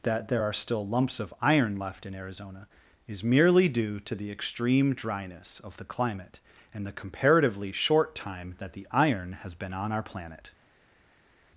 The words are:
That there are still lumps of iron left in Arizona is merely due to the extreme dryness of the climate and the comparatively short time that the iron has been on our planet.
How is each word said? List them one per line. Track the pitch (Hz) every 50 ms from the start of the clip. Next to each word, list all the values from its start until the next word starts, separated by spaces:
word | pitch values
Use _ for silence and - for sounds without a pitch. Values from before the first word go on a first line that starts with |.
| -
That | 120 113 110 107 104
there | 123 117
are | 107 107 104
still | - - - 120 110 104
lumps | 98 113 123 135 123 - -
of | 110 - - _
iron | - 131 156 151 120 107 101
left | 98 98 95 90 - -
in | 98 95
Arizona | 95 95 95 95 - 104 98 95 95 98 _ _ _ _ _ _ _ _
is | - 107 95 107
merely | 117 123 139 160 180 180 180 185
due | 175 120 120 110 104 104 101
to | - - 117
the | 98 104 104
extreme | 104 - - - - - 117 120 127 135 139 139 127
dryness | 123 - 113 101 98 95 92 90 87 95 - - - -
of | 104 -
the | - 95
climate | - - - 123 117 104 98 90 - - - _ _ - - - _ -
and | 107 101
the | 98
comparatively | - - - 95 - - - 139 160 165 147 123 101 101 101 98
short | 98 - - - 156 156 156 - -
time | - - 101 92 90 90 90 90 -
that | 101 92 -
the | 98 95 -
iron | - 127 147 156 120 95 90 90 92 - -
has | 98 87
been | - 101 92 92
on | 95 101 107
our | 110 110 107
planet. | - - 95 85 80 80 - - - _ _ _ _ _ _ _ _ _ _ _ _ _ _ _ _ _ _ _ _ _